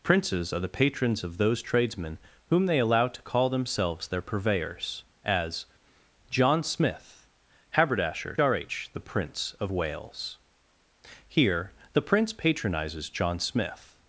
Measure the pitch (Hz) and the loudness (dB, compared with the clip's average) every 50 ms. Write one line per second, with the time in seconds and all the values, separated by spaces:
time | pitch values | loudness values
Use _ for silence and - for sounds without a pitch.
0 | - - 180 190 190 - 98 90 85 - - 87 90 92 - - 135 143 139 - | 4 4 4 4 4 0 -2 -2 -2 -2 -4 -4 -4 -4 0 0 0 0 2 0
1 | 127 120 113 - - 87 85 90 104 107 120 117 - - - 120 123 113 - 98 | 0 0 0 -2 -4 -8 0 2 2 2 2 0 -2 0 0 2 2 0 -2 -6
2 | 85 80 80 - - - - _ _ _ 165 180 190 180 165 139 120 110 117 113 | -8 -8 -8 -10 -14 -20 -20 _ _ _ 2 2 4 2 2 2 2 4 4 4
3 | 123 127 - - _ - - 123 131 131 131 131 127 120 - - 95 87 82 82 | 2 0 -2 -10 _ -2 0 2 2 2 2 0 -2 -2 0 0 0 0 0 -4
4 | - - 92 90 - - 113 101 95 110 101 90 80 80 87 - - - - - | -6 -4 -4 -4 -2 -2 -4 -2 0 2 0 0 0 -4 -6 -8 -8 -8 -8 -10
5 | - _ _ _ - 107 98 90 82 82 - - - _ _ _ _ _ _ _ | -14 _ _ _ -2 0 0 0 0 -2 -6 -10 -12 _ _ _ _ _ _ _
6 | _ _ _ _ _ - - 127 127 131 151 165 156 - - - 165 117 80 - | _ _ _ _ _ -4 0 2 4 4 4 2 0 -4 0 0 0 0 0 -4
7 | - - - - _ _ _ _ _ _ _ _ _ _ - - 165 147 123 98 | -16 -20 -20 -20 _ _ _ _ _ _ _ _ _ _ 4 4 4 4 4 0
8 | 87 80 80 - - - - - 147 139 117 82 - - - - - - _ - | 0 0 -2 -6 -10 -6 0 2 2 4 2 0 -2 -6 -10 -10 -10 -10 _ -12
9 | - - - 107 82 71 - - - - - _ 107 95 95 90 82 78 76 78 | -12 -4 -2 -2 -2 -2 -6 -8 -8 -8 -6 _ -6 -2 -2 -2 -2 -2 -4 -8
10 | - 117 - - - - - _ _ _ _ _ _ _ _ _ _ _ _ _ | -10 -12 -12 -12 -12 -12 -14 _ _ _ _ _ _ _ _ _ _ _ _ _
11 | - - - - - - - 165 135 101 87 85 90 - - - - - _ 147 | -20 -20 -20 -20 -20 -2 2 4 4 4 4 0 -4 -6 -12 -20 -20 -2 _ -2
12 | - - 196 208 226 214 - - - 160 156 - - 104 87 78 78 78 78 78 | 2 4 2 2 2 0 -2 0 0 0 0 2 0 -2 0 0 -4 -4 -6 -8
13 | 78 - - - 98 87 87 85 - - - 120 92 - - - - - _ _ | -10 -10 -4 -2 0 0 0 -2 -4 -2 -2 -2 -2 -2 -6 -14 -20 -20 _ _
14 | _ | _